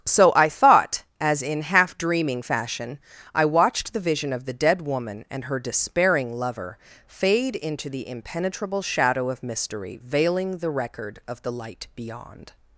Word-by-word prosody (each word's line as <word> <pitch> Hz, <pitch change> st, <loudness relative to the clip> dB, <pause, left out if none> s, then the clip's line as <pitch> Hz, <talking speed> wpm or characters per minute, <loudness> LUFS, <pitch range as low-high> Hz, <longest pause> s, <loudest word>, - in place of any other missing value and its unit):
So -, -, +7 dB
I 155 Hz, -, +7 dB
thought, 275 Hz, -, +6 dB, 0.2 s
as 150 Hz, -3 st, 0 dB
in 150 Hz, +2 st, -4 dB
half 180 Hz, +3 st, +4 dB
dreaming 165 Hz, -7 st, -1 dB
fashion 120 Hz, +2 st, -5 dB, 0.4 s
I 155 Hz, -, +4 dB
watched 170 Hz, +12 st, +2 dB
the 225 Hz, -, -4 dB
vision 150 Hz, -5 st, -2 dB
of 125 Hz, 0 st, -6 dB
the 130 Hz, -, -7 dB
dead 155 Hz, +8 st, +2 dB
woman 120 Hz, -7 st, -6 dB
and 135 Hz, -1 st, -9 dB
her 135 Hz, 0 st, -4 dB
despairing 135 Hz, +2 st, +1 dB
lover 120 Hz, -7 st, -7 dB, 0.3 s
fade 225 Hz, +7 st, 0 dB
into 150 Hz, -2 st, -7 dB
the 135 Hz, -4 st, -9 dB
impenetrable 185 Hz, -, -6 dB
shadow 125 Hz, -5 st, +1 dB
of 130 Hz, 0 st, -6 dB
mystery 110 Hz, -6 st, -6 dB
veiling 175 Hz, +8 st, -1 dB
the 165 Hz, -1 st, -3 dB
record 120 Hz, -6 st, -7 dB
of 120 Hz, 0 st, -11 dB
the 120 Hz, -, -5 dB
light 115 Hz, -4 st, -11 dB
beyond. 120 Hz, 0 st, -14 dB
140 Hz, 160 wpm, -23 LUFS, 120-170 Hz, 0.4 s, So